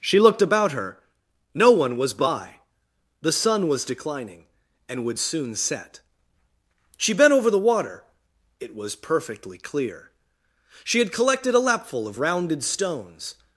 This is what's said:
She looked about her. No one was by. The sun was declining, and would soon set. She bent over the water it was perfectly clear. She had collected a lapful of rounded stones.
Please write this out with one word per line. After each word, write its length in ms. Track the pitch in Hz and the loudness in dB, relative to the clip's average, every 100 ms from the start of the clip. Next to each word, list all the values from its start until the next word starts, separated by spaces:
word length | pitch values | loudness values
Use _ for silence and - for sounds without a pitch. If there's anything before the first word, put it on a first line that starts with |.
She 180 | - 190 | 4 6
looked 220 | 220 214 | 6 6
about 300 | 180 214 202 | 2 2 0
her. 260 | 135 95 - _ _ _ _ _ | -4 -10 -12 _ _ _ _ _
No 160 | 156 240 | 4 6
one 260 | 214 131 | 6 2
was 200 | 120 135 | 0 -2
by. 400 | - 165 135 90 - _ _ _ _ _ _ | 0 -2 -2 -8 -20 _ _ _ _ _ _
The 100 | 156 | -4
sun 360 | - 220 220 170 | -2 0 0 0
was 180 | 131 | -2
declining, 600 | - 123 151 143 110 85 80 _ _ _ - | -4 -8 -8 -10 -12 -16 _ _ _ _ -12
and 160 | 127 | -6
would 140 | 117 113 | -6 -4
soon 360 | - 165 127 | -4 -4 -6
set. 460 | 107 - 131 85 - _ _ _ _ _ _ _ _ _ _ | -6 -6 -6 -10 -20 _ _ _ _ _ _ _ _ _ _
She 180 | - | -2
bent 200 | 208 294 | 6 6
over 160 | 269 226 | 6 4
the 100 | 202 | 2
water 440 | 214 220 123 90 _ _ _ _ _ _ | 2 0 -2 -10 _ _ _ _ _ _
it 160 | 117 107 | -14 -10
was 180 | 104 | -10
perfectly 600 | - - 160 - 107 95 92 | -10 -2 -2 -2 -14 -14 -16
clear. 540 | - 147 120 80 - _ _ _ _ _ _ - | -8 -6 -6 -8 -20 _ _ _ _ _ _ -18
She 140 | - 233 | -2 0
had 160 | 214 | 0
collected 400 | - 254 262 254 | 0 0 0 2
a 60 | 240 | 2
lapful 460 | 254 226 - 127 107 | 2 0 -2 -6 -6
of 140 | 107 | -2
rounded 460 | 151 180 175 151 | -2 0 -2 -4
stones. 720 | 127 - 190 147 90 85 - - _ | -4 -4 -4 -6 -12 -16 -16 -18 _